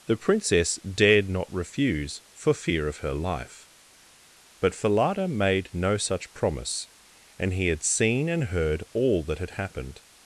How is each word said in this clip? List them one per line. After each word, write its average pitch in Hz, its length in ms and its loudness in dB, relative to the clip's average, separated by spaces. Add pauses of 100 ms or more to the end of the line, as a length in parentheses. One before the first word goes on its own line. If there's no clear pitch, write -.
The 113 100 2
Princess 135 600 2
dared 101 520 4
not 92 220 -2
refuse 87 720 -2 (100)
for - 200 0
fear 80 340 0
of 73 100 -4
her 71 160 -4
life. 76 560 -6 (880)
But 92 160 2
Falada 147 520 0
made 98 460 2
no 92 240 2
such - 360 -4
promise, - 560 -4 (480)
and 95 160 0
he 95 140 0
had 80 160 0
seen 123 460 0
and 170 160 -2
heard 80 460 -2
all 113 340 2
that 78 140 -4
had 92 120 -6
happened. 67 500 -10 (240)